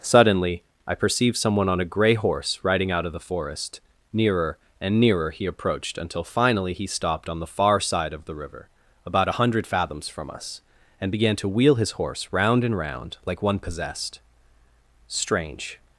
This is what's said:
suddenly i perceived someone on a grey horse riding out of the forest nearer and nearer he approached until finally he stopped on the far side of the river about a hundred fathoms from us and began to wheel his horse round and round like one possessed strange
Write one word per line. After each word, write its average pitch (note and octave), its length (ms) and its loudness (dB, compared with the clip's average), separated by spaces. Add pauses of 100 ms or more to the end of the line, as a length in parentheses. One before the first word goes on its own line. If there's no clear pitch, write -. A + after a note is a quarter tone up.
suddenly F#2+ 600 6 (240)
i F2 80 -2
perceived A#2 420 0
someone G2+ 320 2
on F2+ 100 2
a F2+ 60 0
grey G#2+ 300 4
horse F2+ 480 -2
riding F#2+ 280 2
out E2+ 140 -2
of E2+ 80 -6
the E2 60 -10
forest - 640 -8 (300)
nearer F#2 460 0 (240)
and G2+ 180 0
nearer F#2+ 300 4
he F#2+ 160 -6
approached E2+ 540 -6
until E2+ 240 -6
finally G#2 500 0
he F#2+ 140 -6
stopped D#2+ 420 -4
on E2+ 100 -6
the E2 80 -6
far G2+ 320 2
side E2 320 -2
of D#2 140 -14
the D#2+ 100 -10
river C#2+ 320 -14 (380)
about F#2 240 2
a - 100 -2
hundred A#2 300 2
fathoms D2+ 400 -2
from C#2+ 220 -10
us - 320 -14 (400)
and G2 100 -2
began G#2+ 240 2
to G2+ 140 -4
wheel B2+ 260 6
his A2 160 0
horse - 400 -6
round A2 320 4
and A2+ 140 0
round D2 480 -6
like F#2 160 -4
one G2+ 180 0
possessed E2 600 -8 (920)
strange - 720 -4 (160)